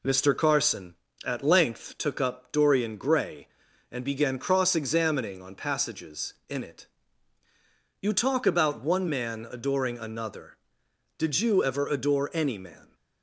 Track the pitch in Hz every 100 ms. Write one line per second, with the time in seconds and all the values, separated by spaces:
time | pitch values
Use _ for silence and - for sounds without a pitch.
0 | 135 131 147 127 156 151 - 107 90 -
1 | _ _ 131 123 143 185 135 110 - -
2 | 156 135 127 - - 147 147 135 117 104
3 | 127 156 95 76 - _ _ _ _ 123
4 | 127 139 139 131 - 185 180 165 135 160
5 | 165 147 110 92 92 98 147 139 - 101
6 | 85 76 - - _ 139 95 - - _
7 | _ _ _ _ _ _ _ _ _ _
8 | 202 202 247 262 196 170 156 131 131 185
9 | 180 139 117 113 113 123 131 139 127 120
10 | 110 113 110 98 80 - _ _ _ _
11 | _ _ 156 - 226 196 135 131 143 143
12 | 139 139 143 165 151 101 92 - - _
13 | _ _